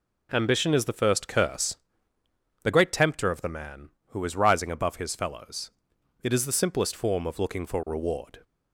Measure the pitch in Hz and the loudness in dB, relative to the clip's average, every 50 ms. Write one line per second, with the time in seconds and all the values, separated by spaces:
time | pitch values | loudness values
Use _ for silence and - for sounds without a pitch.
0 | _ _ _ _ _ _ - 120 113 113 127 - - 165 156 135 113 - - - | _ _ _ _ _ _ 0 0 4 4 2 2 4 2 2 2 2 0 -2 2
1 | 117 107 98 - - - - 113 95 - - - - - - _ _ _ _ _ | 2 4 4 2 -2 0 2 2 2 2 0 -4 -4 -6 -6 _ _ _ _ _
2 | _ _ _ _ _ _ _ _ _ _ _ _ _ 113 104 156 180 - - - | _ _ _ _ _ _ _ _ _ _ _ _ _ 2 4 4 4 4 2 0
3 | 156 156 147 - - 95 85 - - 87 80 78 76 73 71 69 71 - _ _ | 0 0 2 0 0 0 0 0 -4 -8 -6 -8 -12 -12 -14 -18 -20 -20 _ _
4 | _ _ - 101 90 87 82 92 104 107 98 85 87 85 85 78 - 87 - - | _ _ -6 -4 -4 -4 0 4 6 6 6 4 2 -6 -4 -2 -4 -4 -4 -4
5 | 90 80 - - 101 80 69 60 - - - - - - _ _ _ _ _ _ | -8 -8 -6 -6 -6 -8 -8 -12 -16 -12 -12 -12 -12 -12 _ _ _ _ _ _
6 | _ _ _ _ - 123 120 123 127 139 127 - 185 180 - 127 98 - - - | _ _ _ _ -2 0 0 0 0 0 0 0 0 0 2 0 0 0 -2 -2
7 | - 110 95 90 85 82 - - 95 90 - 95 85 - - 90 78 78 80 80 | -2 0 0 0 -2 -4 -2 -2 -4 -2 -2 -6 -6 -4 -4 -4 -4 -4 -4 -2
8 | 80 85 80 65 60 - - - - _ _ _ _ _ | -2 -2 -4 -4 -8 -14 -20 -20 -20 _ _ _ _ _